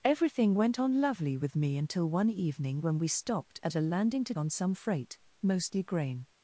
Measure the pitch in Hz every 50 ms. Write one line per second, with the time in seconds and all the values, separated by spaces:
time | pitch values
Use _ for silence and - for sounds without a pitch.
0 | - 254 302 - 330 302 - - 233 208 190 202 214 240 240 247 262 262 262 269
1 | 277 285 247 190 156 143 135 131 135 143 - 151 151 143 139 143 147 - - 180
2 | 170 160 160 180 208 226 214 185 185 156 143 - 139 135 135 151 160 165 156 156
3 | 165 156 - - - - 233 165 - _ _ - - 156 156 160 156 160 170 180
4 | 214 226 247 269 247 - 233 160 151 156 - - 180 185 190 - - 226 196 139
5 | 120 - - _ - - _ _ - 190 190 185 170 - - 190 190 - 190 170
6 | 147 135 127 127 127 _ _ _